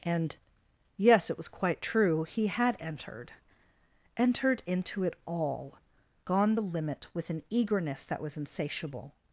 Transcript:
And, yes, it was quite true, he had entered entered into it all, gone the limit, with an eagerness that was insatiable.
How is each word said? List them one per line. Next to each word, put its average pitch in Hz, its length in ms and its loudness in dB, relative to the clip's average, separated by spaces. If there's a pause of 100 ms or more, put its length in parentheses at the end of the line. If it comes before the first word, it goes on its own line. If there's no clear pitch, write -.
And, 170 320 0 (600)
yes, 208 320 6
it - 80 -4
was 160 100 -10
quite - 340 -2
true, 170 420 2
he 214 240 -2
had 240 320 0
entered 147 540 -10 (840)
entered 254 480 2
into 185 400 -2
it 175 100 -2 (100)
all, 139 540 -4 (460)
gone 208 320 4
the 220 80 0
limit, 160 500 -4
with 165 160 -4
an 160 220 -4
eagerness 202 520 0
that - 200 -4
was 151 160 -6
insatiable. 143 760 -6 (200)